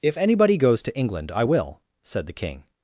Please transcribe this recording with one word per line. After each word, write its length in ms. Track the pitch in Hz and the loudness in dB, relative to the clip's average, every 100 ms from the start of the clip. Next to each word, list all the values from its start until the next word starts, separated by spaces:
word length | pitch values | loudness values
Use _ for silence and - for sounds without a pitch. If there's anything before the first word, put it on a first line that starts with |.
"If 160 | 151 151 | -2 0
anybody 400 | 196 226 208 196 | 2 4 4 6
goes 240 | 131 117 | 4 4
to 140 | - 139 | -2 -4
England, 340 | 123 85 76 | -4 -4 -6
I 120 | 92 | -2
will," 400 | 120 160 73 - _ _ | 0 0 -2 -12 _ _
said 220 | - 101 73 | -8 -8 -8
the 60 | |
king. 320 | - 85 67 _ _ | -8 -10 -10 _ _